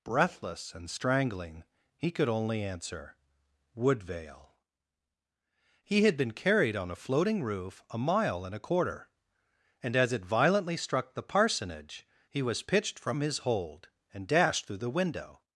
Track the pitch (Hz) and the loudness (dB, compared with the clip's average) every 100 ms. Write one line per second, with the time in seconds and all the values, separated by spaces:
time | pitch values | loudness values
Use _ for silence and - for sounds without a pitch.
0 | - 123 170 - 92 85 - 90 85 - | 0 2 2 0 -10 -10 -12 -14 -12 -2
1 | 127 135 131 95 85 80 - _ _ _ | 2 2 0 -4 -10 -14 -20 _ _ _
2 | 170 170 135 110 110 110 101 90 - 85 | -4 0 0 2 0 -2 -4 -6 -8 -12
3 | 71 _ _ _ _ _ _ 113 127 127 | -14 _ _ _ _ _ _ 0 0 0
4 | 92 85 78 67 - _ _ _ _ _ | -4 -10 -10 -18 -20 _ _ _ _ _
5 | _ _ _ _ _ _ _ _ _ 202 | _ _ _ _ _ _ _ _ _ 4
6 | 214 147 123 - 185 214 127 104 87 87 | 6 4 -2 0 2 4 4 0 -4 -6
7 | - 131 196 214 117 101 92 - _ 113 | 0 2 2 0 -2 -4 -6 -12 _ -4
8 | 143 196 190 90 92 104 - 175 131 - | 0 2 0 -4 -6 -10 -2 0 0 -4
9 | - _ _ _ _ _ _ _ 123 127 | -14 _ _ _ _ _ _ _ 0 2
10 | 127 120 90 110 151 202 170 165 - 135 | 2 0 0 4 6 4 0 -6 -2 -2
11 | - - - 196 220 - 95 78 76 - | -2 -12 0 2 2 0 -4 -8 -12 -18
12 | _ _ _ 143 127 107 - 196 208 - | _ _ _ -2 -2 -2 0 0 0 -6
13 | - 131 147 135 131 107 82 73 - _ | -4 -2 -2 -2 0 0 -2 -12 -20 _
14 | _ 101 92 156 160 - - 98 120 147 | _ -12 0 4 4 2 -6 -6 -2 0
15 | 180 92 69 69 _ | -2 -4 -10 -18 _